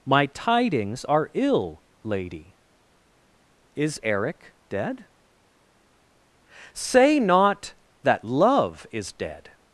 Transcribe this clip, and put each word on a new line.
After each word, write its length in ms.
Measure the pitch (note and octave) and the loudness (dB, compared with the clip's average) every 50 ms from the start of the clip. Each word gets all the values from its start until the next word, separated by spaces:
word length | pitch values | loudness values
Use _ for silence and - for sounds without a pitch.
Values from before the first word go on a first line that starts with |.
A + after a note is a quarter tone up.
| _ | _
"My 200 | C3 C3+ C#3 C#3+ | 2 2 2 2
tidings 800 | C#3 _ - - A#3 A#3 A#3+ B3+ A#3 E3+ A#2 G2+ G2 A2 B2 - | 0 _ -6 -2 0 0 2 0 0 0 -2 -2 -4 -6 -8 -2
are 280 | - D3 D#3 D3 - - | 0 0 0 0 -2 -4
ill, 500 | F#3+ C4 C#4+ B3+ D3+ G2 E2+ D#2 - _ _ _ _ - | -2 0 0 0 0 -2 -4 -8 -14 _ _ _ _ -6
lady." 520 | A2 G#2 G2 F2+ F2 E2+ D#2+ D#2 - _ _ _ _ _ _ _ _ _ _ _ _ _ _ _ _ _ _ _ _ _ _ _ _ _ | -6 -4 -4 -6 -8 -12 -14 -16 -20 _ _ _ _ _ _ _ _ _ _ _ _ _ _ _ _ _ _ _ _ _ _ _ _ _
"Is 260 | C#3 D3 D#3 D3 - | -6 -6 -6 -6 -6
Eric 520 | - A2 G#2 G2 G#2 C#3+ F3 _ - - _ _ _ _ | -4 -2 -2 -2 -2 -4 -6 _ -20 -20 _ _ _ _
dead? 380 | G2+ G2 A2+ G3 C4 - G3+ _ _ _ _ _ _ _ _ _ _ _ _ _ _ _ _ _ _ _ _ _ _ _ _ _ _ _ _ _ - - - - | -6 -6 -4 -6 -8 -10 -14 _ _ _ _ _ _ _ _ _ _ _ _ _ _ _ _ _ _ _ _ _ _ _ _ _ _ _ _ _ -20 -20 -20 -20
Say 460 | _ - - - - B3+ B3+ D4 D#4 D4 | _ -12 -8 2 4 4 6 6 4 2
not 560 | A#3 F#3 F3+ F#3 G3 G3+ G3 - - - - _ _ _ _ _ | 4 4 4 4 4 4 0 -2 -10 -20 -20 _ _ _ _ _
that 220 | - B2+ A2+ - - | 0 0 0 0 -2
love 640 | A2 B2 C#3+ F#3 A#3 C#4 C4 B2+ F2+ E2 - - - | -4 2 2 4 4 4 2 0 -2 -6 -12 -18 -10
is 200 | - A2+ G2 - | -10 -10 -10 -10
dead!" 380 | - - F#2+ D#2+ D2+ D#2+ _ - _ _ _ _ | -10 -10 -10 -10 -10 -14 _ -20 _ _ _ _